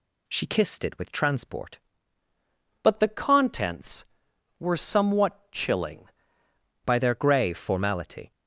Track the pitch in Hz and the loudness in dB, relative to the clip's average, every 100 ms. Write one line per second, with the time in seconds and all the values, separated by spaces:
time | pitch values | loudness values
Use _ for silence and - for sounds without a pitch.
0 | _ _ _ - 156 - 208 - 82 - | _ _ _ -6 -2 0 0 0 -6 -6
1 | - - 147 139 - 58 50 - _ _ | -10 -2 0 0 -4 -10 -12 -18 _ _
2 | _ _ _ _ _ _ _ _ - 208 | _ _ _ _ _ _ _ _ 2 2
3 | 214 - - 277 254 - 92 80 - - | -2 -2 2 4 4 -2 -4 -4 -12 -16
4 | - _ _ _ _ _ 170 170 - 208 | -18 _ _ _ _ _ -4 -4 0 0
5 | 202 202 202 - _ - - 98 80 78 | 2 2 0 -2 _ -8 -2 -2 -2 -10
6 | - _ _ _ _ _ _ _ - 123 | -20 _ _ _ _ _ _ _ -2 2
7 | 123 120 143 139 98 82 - 92 101 92 | 2 2 2 2 2 -4 -2 -2 0 -4
8 | 87 - - _ | -6 -12 -16 _